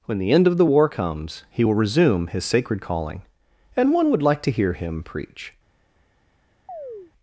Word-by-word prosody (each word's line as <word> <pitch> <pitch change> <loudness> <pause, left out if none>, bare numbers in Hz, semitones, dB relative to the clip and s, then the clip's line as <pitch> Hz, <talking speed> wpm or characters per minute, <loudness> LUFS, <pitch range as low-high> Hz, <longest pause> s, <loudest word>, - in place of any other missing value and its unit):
When 110 - -5
the 95 +4 -3
end 175 +4 +6
of 175 -1 +2
the 180 - +5
war 150 -1 +5
comes 85 - -7
he 120 - -2
will 110 -2 +3
resume 105 - +2
his 90 +1 -6
sacred 115 -4 -1
calling, 80 -3 -7 0.6
and 265 +5 +3
one 335 -3 +2
would 150 - +1
like 145 0 +1
to 140 - -1
hear 100 -7 -1
him 85 -2 -8
preach. - - -12
110 Hz, 175 wpm, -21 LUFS, -, 0.6 s, end